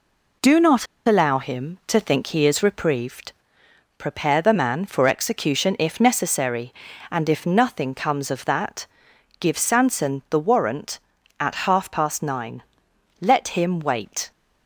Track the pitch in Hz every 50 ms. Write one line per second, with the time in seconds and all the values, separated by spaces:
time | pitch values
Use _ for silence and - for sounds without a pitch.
0 | _ _ _ _ _ _ _ _ - 262 302 330 339 330 277 226 - - _ _
1 | _ 240 214 190 160 147 135 131 - - 131 123 131 156 180 _ _ - - 220
2 | - - 143 131 120 - - 160 147 147 147 - - 202 - - - 165 139 120
3 | 120 127 - - - - _ _ _ _ _ _ _ _ _ _ _ _ _ _
4 | - 151 _ - - 151 143 156 170 220 226 185 135 120 123 156 196 - - -
5 | 131 131 - - - - - - - 160 139 - - 190 196 - 160 160 - -
6 | 226 247 240 - 185 - - - 135 127 120 117 120 123 _ - - - - -
7 | - - - 170 156 156 156 - - 170 175 220 254 240 - - 147 131 131 -
8 | - 156 147 143 139 - 135 - - - 139 151 202 - _ - - _ _ _
9 | _ _ _ _ _ _ _ _ - 165 151 - - - 233 240 262 262 - -
10 | 156 139 139 135 _ _ - 151 151 196 247 233 143 107 123 147 - - - -
11 | _ _ _ _ _ _ _ _ 147 147 - - - 196 185 190 185 - - -
12 | 156 151 - - 160 147 135 127 113 113 120 123 _ _ _ _ _ _ _ _
13 | _ _ _ _ 170 202 254 - - - - 185 170 180 180 170 151 147 127 113
14 | 98 _ _ - - - _ _ _ _ _ _ _